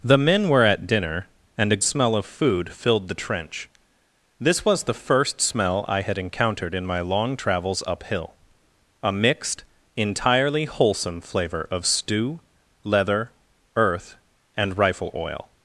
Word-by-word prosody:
The 135 +3 +7
men 175 +8 +4
were 130 -5 +7
at 100 -3 +3
dinner, 90 -5 -1 0.3
and 105 -1 +3
a 100 - +2
smell 120 -1 +3
of 100 -2 -2
food 90 -2 0
filled 110 -6 0
the - - -5
trench. - - -6 0.7
This - - +2
was - - +3
the - - -1
first - - +1
smell 95 +2 +1
I 100 0 -1
had 100 -1 -4
encountered 95 -1 -2
in 90 0 -4
my 90 -1 -2
long 105 +9 -1
travels 95 -5 -2
uphill - - -5 0.7
a 100 - +2
mixed, 115 +8 +1 0.3
entirely 125 +8 +2
wholesome 90 - 0
flavour 85 -2 -4
of 90 -1 -2
stew, 115 +10 +1 0.4
leather, 105 +2 +1 0.4
earth, - - 0 0.4
and 100 -2 -1
rifle 100 -3 +1
oil. - - -7
100 Hz, 145 wpm, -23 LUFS, 95-120 Hz, 0.7 s, The